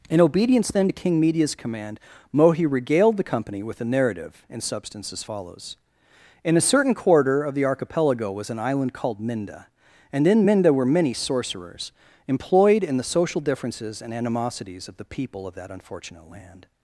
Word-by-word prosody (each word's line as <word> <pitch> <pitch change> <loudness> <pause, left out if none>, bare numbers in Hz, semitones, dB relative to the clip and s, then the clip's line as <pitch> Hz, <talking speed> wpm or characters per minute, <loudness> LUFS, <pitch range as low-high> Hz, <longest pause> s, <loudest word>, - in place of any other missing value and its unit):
In 160 +2 +4
obedience, 215 - +4
then, 195 -2 +2
to 175 - 0
King 170 -1 -1
Media's 160 -1 +2
command, 110 -2 -10 0.3
Mohi 165 +3 +5
regaled 155 - +3
the 185 - -1
company 100 - -6
with 110 +2 -11
a - - -5
narrative, 125 -5 -2
in - - -12
substance 100 -3 -7
as 95 - -8
follows: 100 -6 -12 0.7
In 165 - +2
a 165 -1 +5
certain 270 -1 +4
quarter 145 -9 +3
of 145 -2 -6
the 140 -1 0
Archipelago 135 -4 -1
was 105 +4 -9
an 115 - -7
island 130 +2 -2
called 115 -5 -6
Minda; 110 -3 -8 0.4
and 145 +4 +1
in 205 0 +5
Minda 190 -6 +5
were 135 -2 +1
many 150 0 +2
sorcerers, 105 -8 -5 0.3
employed 190 +10 +4
in 135 -8 -2
the 125 - -4
social 175 +1 0
differences 120 -7 -6
and 115 - -11
animosities 115 -5 -6
of 95 - -19
the 105 - -15
people 100 -5 -10
of 90 - -14
that 90 +2 -14
unfortunate 85 -3 -16
land. 95 +1 -22
130 Hz, 180 wpm, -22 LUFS, 105-165 Hz, 0.7 s, Mohi